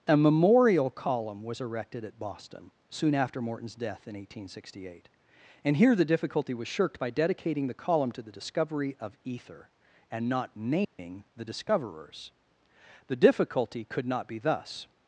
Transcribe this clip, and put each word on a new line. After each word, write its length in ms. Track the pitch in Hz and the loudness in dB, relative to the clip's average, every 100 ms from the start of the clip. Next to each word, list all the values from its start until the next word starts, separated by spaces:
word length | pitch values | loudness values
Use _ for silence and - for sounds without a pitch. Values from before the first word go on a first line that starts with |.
| - | 4
A 100 | 147 | 6
memorial 720 | 151 156 180 247 247 170 131 | 6 6 8 8 8 4 2
column 540 | - - 123 110 104 | -4 -4 -2 -4 -10
was 180 | 110 117 | -10 -8
erected 420 | 123 113 107 123 | -6 -6 -8 -10
at 140 | 104 113 | -12 -10
Boston, 540 | 104 92 - 92 90 _ _ | -10 -10 -16 -18 -18 _ _
soon 240 | - 156 | -2 0
after 260 | 143 127 135 | 2 0 -2
Morton's 360 | 117 117 117 | -6 -6 -10
death 320 | 117 117 95 - | -8 -8 -8 -12
in 80 | |
eighteen 320 | 101 98 117 92 | -14 -12 -14 -12
sixty 280 | 107 - 104 | -14 -16 -14
eight, 340 | 92 85 _ _ _ _ - _ | -14 -16 _ _ _ _ -20 _
and 140 | 147 147 | -2 6
here 160 | 247 | 6
the 120 | 214 | 6
difficulty 500 | 156 165 160 156 139 | 4 2 2 -2 -4
was 120 | 120 117 | -6 -6
shirked 300 | - 185 - | 0 -2 0
by 140 | 127 | -4
dedicating 560 | 120 165 185 165 147 135 | 0 -2 -2 -2 -2 -4
the 80 | |
column 360 | 113 - 165 131 | -4 0 2 0
to 100 | 117 | -4
the 80 | 110 | -14
discovery 640 | 104 - - 156 151 139 131 | -14 -6 -4 -2 -2 -6 -6
of 160 | 107 _ | -12 _
ether, 460 | 127 123 - 78 - _ _ _ _ | -10 -10 -12 -20 -20 _ _ _ _
and 180 | 113 117 | -4 -2
not 300 | 131 120 104 | -2 -4 -8
naming 680 | 113 160 202 - 87 95 - - | -2 -2 -2 -6 -14 -14 -18 -14
the 80 | |
discoverers. 880 | 113 - - 208 113 78 73 - - _ _ _ _ _ - - _ | -12 -10 -2 -2 -2 -12 -18 -20 -20 _ _ _ _ _ -20 -20 _
The 100 | 127 | 6
difficulty 680 | 190 - 180 135 117 120 | 6 6 -2 0 -4 -6
could 240 | 110 - 127 | -6 -6 -4
not 220 | 127 98 | -4 -6
be 100 | 113 | -4
thus 480 | 135 120 - - - _ | -2 -2 -6 -16 -16 _